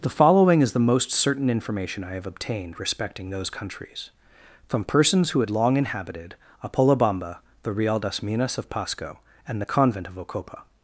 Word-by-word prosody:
The - - -2
following 170 0 +7
is 125 - 0
the 125 - 0
most 125 +1 +3
certain 140 -1 +2
information 105 -5 -3
I 95 +1 -10
have 95 - -9
obtained 95 -2 -8
respecting 95 - -5
those 95 -2 -6
countries, - - -11 0.6
from - - -3
persons 160 +4 +4
who 135 - +2
had 110 -3 -2
long 115 +5 +2
inhabited 95 -10 -5 0.3
Apolobamba, 110 -11 +2 0.2
the 115 - -5
Real 110 +1 0
das 100 -2 -5
Minas 115 +5 -2
of - - -8
Pasco, - - -6 0.3
and 105 - -6
the 100 - -6
convent 115 -11 +1
of 90 - -16
Ocopa. 90 -1 -10
110 Hz, 170 wpm, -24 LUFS, 95-130 Hz, 0.6 s, following